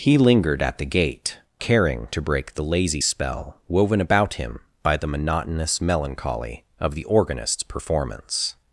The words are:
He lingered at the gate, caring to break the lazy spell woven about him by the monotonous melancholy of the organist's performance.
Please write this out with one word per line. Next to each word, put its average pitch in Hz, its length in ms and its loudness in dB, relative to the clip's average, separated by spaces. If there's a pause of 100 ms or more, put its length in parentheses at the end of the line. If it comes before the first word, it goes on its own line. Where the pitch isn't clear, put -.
He 143 160 6
lingered 98 460 4
at 64 160 -4
the - 60 -4
gate, 76 520 -2 (220)
caring 76 540 2
to - 80 -4
break 73 340 -2
the 76 80 -6
lazy 80 400 0
spell - 560 -4 (100)
woven 101 360 2
about 101 320 2
him 58 260 -8 (220)
by 76 160 2
the 78 100 -4
monotonous 80 720 -2
melancholy 67 840 -4 (180)
of 71 140 -2
the 78 100 -8
organist's 76 580 0
performance. - 920 -4 (160)